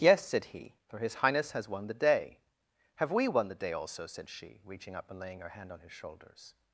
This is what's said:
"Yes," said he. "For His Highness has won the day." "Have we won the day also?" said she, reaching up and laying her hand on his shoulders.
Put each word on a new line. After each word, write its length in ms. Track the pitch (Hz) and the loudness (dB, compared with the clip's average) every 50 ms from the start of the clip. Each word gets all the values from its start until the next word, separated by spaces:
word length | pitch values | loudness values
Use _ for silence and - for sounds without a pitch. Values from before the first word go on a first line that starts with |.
"Yes," 240 | 151 165 196 175 - | 12 10 8 8 6
said 200 | - - 110 - | 0 0 0 0
he. 280 | - - 90 - - - _ _ | -2 -12 -14 -14 -14 -18 _ _
"For 100 | _ - | _ -8
His 180 | 104 117 110 - | -4 -4 -4 0
Highness 360 | - - 131 139 147 147 - | 4 4 4 4 4 -2 -2
has 160 | - 123 104 | -6 -6 -4
won 200 | 107 98 98 101 | -4 -6 -6 -6
the 60 | 107 113 | -8 -4
day." 460 | 117 147 151 147 107 76 - - _ _ _ _ _ _ _ _ _ _ _ _ | 2 4 6 6 4 2 -4 -14 _ _ _ _ _ _ _ _ _ _ _ _
"Have 160 | - 165 143 | -4 -2 0
we 160 | 175 226 269 | 2 2 2
won 220 | 262 151 120 107 95 | 4 2 2 2 2
the 40 | 95 | -6
day 200 | - 98 90 82 | -6 -4 -4 -4
also?" 320 | 78 76 - - - 82 | -4 -6 -8 -8 -10 -10
said 240 | 82 - - 82 - | -10 -10 -14 -12 -12
she, 320 | - - - - 110 107 98 | -14 -14 -14 -16 -18 -18 _
reaching 320 | 101 98 92 - 101 92 | -14 -14 -14 -12 -10 -10
up 140 | 90 - - | -10 -10 -10
and 100 | 95 92 | -12 -12
laying 200 | 92 92 92 92 | -10 -12 -12 -12
her 100 | 87 85 | -14 -14
hand 240 | - 104 98 92 87 | -14 -14 -14 -14 -14
on 60 | 82 | -16
his 100 | 82 87 | -16 -20
shoulders. 640 | - - - 82 78 80 - - - - - - _ _ _ _ | -16 -14 -14 -14 -14 -16 -20 -20 -20 -20 -20 -20 _ _ _ _